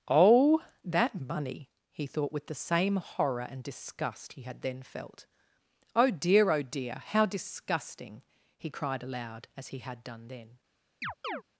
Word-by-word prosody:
"Oh, 250 Hz, -, +8 dB, 0.2 s
that 170 Hz, -2 st, +2 dB
money!" 135 Hz, 0 st, -6 dB, 0.2 s
he 150 Hz, -, -6 dB
thought 145 Hz, +1 st, -3 dB
with 150 Hz, -1 st, -6 dB
the 155 Hz, -, -7 dB
same 175 Hz, +7 st, +1 dB
horror 140 Hz, -8 st, -1 dB
and 130 Hz, +1 st, -9 dB
disgust -, -, -7 dB
he -, -, -15 dB
had 125 Hz, 0 st, -12 dB
then 130 Hz, 0 st, -4 dB
felt. 130 Hz, -, -13 dB, 0.7 s
"Oh, 240 Hz, +3 st, +7 dB
dear! 195 Hz, -, +5 dB
oh, 150 Hz, -2 st, +2 dB
dear! 130 Hz, -2 st, -6 dB
how 215 Hz, 0 st, +2 dB
disgusting," 155 Hz, -, -6 dB, 0.3 s
he 160 Hz, -, -7 dB
cried 135 Hz, -3 st, -4 dB
aloud 120 Hz, -3 st, -8 dB
as 135 Hz, 0 st, -11 dB
he 135 Hz, -, -9 dB
had 125 Hz, 0 st, -11 dB
done 115 Hz, -1 st, -13 dB
then. 120 Hz, -2 st, -15 dB
140 Hz, 150 wpm, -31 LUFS, 125-175 Hz, 0.7 s, Oh